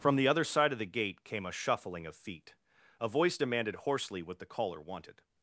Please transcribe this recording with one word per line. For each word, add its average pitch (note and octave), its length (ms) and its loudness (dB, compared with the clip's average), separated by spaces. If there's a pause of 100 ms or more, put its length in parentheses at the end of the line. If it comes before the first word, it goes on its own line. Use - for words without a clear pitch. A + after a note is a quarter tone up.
From C#3 140 4
the C3+ 120 4
other D3+ 160 4
side D3 300 4
of A#2+ 60 -6
the G#2+ 80 -4
gate G2+ 360 -2
came G#2 220 -6
a F2+ 60 -6
shuffling F2+ 560 -2
of D#2 80 -12
feet, - 400 -14 (440)
a A#2 80 -2
voice D#3+ 300 2
demanded A#2+ 480 -2
hoarsely B2+ 400 -2
what F2 160 -10
the F#2+ 80 -14
caller F2+ 340 -4
wanted. E2+ 420 -14 (200)